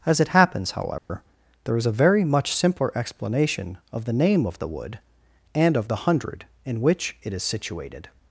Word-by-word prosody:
As 160 0 +3
it 160 - +3
happens, 185 - +5
however, - - -8 0.4
there 115 - 0
is 115 - -1
a 120 - +2
very 175 - +5
much 145 -2 +1
simpler 175 -10 +1
explanation 115 - -3
of 115 -1 -7
the 120 - -4
name 170 - +3
of 85 - -8
the - - -6
wood - - -11 0.5
and 165 +1 +4
of 110 -3 -1
the 110 -2 -4
Hundred 165 -5 -1 0.2
in 120 -4 -5
which 165 +6 +1
it 105 - -7
is 95 - -5
situated. - - -6
135 Hz, 190 wpm, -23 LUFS, 115-165 Hz, 0.5 s, happens